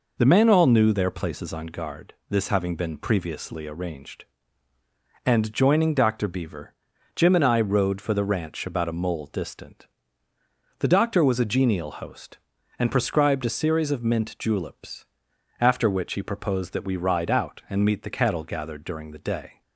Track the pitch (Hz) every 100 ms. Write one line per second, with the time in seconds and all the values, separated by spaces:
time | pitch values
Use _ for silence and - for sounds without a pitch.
0 | _ - 143 185 226 190 156 117 110 101
1 | 92 - 90 78 85 80 82 82 80 76
2 | 80 _ _ 101 - 98 87 82 85 76
3 | - 104 85 76 - 82 76 78 90 71
4 | 69 - - _ _ _ _ _ _ _
5 | _ _ 127 117 107 - 135 156 160 135
6 | 113 - 101 90 80 73 76 _ _ _
7 | _ - 175 185 139 117 104 101 98 98
8 | - 101 101 95 80 - - 85 85 82
9 | 90 82 73 - 85 - 71 - - _
10 | _ _ _ _ _ _ _ _ 127 180
11 | 233 185 143 123 117 120 131 95 76 -
12 | 78 - - - _ _ _ _ 120 127
13 | - 151 143 139 120 - 156 160 147 131
14 | 113 117 107 - 113 104 78 - - -
15 | _ _ _ _ _ _ 123 - 110 95
16 | 87 - - 101 - 95 90 95 98 92
17 | 92 87 85 123 82 - _ 98 104 104
18 | - - 117 85 78 82 78 76 78 80
19 | 78 76 - 85 71 _ _